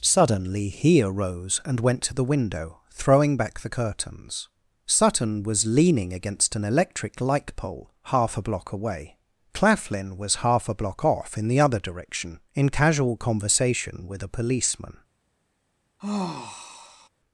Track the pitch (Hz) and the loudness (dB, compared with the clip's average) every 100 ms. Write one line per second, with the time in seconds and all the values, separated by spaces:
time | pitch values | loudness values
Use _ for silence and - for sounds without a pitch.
0 | - - 151 101 92 101 101 - 147 170 | 4 4 4 4 -2 -4 -6 2 6 6
1 | 98 98 95 90 92 - - 123 123 123 | 4 -2 -4 -6 -4 -4 -2 0 0 0
2 | - 123 127 147 110 85 82 - _ - | -4 -4 0 0 0 -4 -8 -14 _ -4
3 | - 139 147 135 110 - - - 113 - | 4 6 6 0 -2 -6 -8 -4 -4 -4
4 | - 80 - - - _ _ _ - - | -10 -10 -12 -12 -14 _ _ _ -2 4
5 | 220 - 110 107 101 107 110 123 175 135 | 4 4 -2 -2 -2 0 4 6 6 4
6 | 90 92 104 98 - 110 104 135 190 - | 0 -6 -8 -2 -2 0 0 2 0 -4
7 | 107 - 127 139 - - 95 76 - _ | -8 -4 -2 -2 -2 -10 -10 -10 -16 _
8 | - 131 117 - 101 95 - 98 110 85 | -2 0 2 -2 -4 -6 -6 -8 -6 -6
9 | 76 _ _ _ _ - 202 208 - 101 | -12 _ _ _ _ 2 4 4 0 -6
10 | 95 92 101 - 120 120 - 104 104 - | -6 -8 -4 0 2 2 0 -4 -4 0
11 | 151 131 - - 110 131 147 113 95 87 | 0 0 -4 -4 0 4 4 2 -4 -10
12 | - - 87 82 _ - 139 - 151 147 | -10 -10 -10 -14 _ 0 0 4 2 4
13 | 127 110 123 107 101 - 127 120 - - | 0 0 -2 0 0 2 2 0 -4 -12
14 | 90 95 98 - 117 127 - - - - | -12 -12 -10 -6 -2 0 -2 -4 -12 -16
15 | _ _ _ _ _ _ _ _ _ _ | _ _ _ _ _ _ _ _ _ _
16 | 202 208 180 143 107 - - - - - | -6 -4 -4 -6 -12 -16 -18 -20 -20 -20
17 | _ _ _ | _ _ _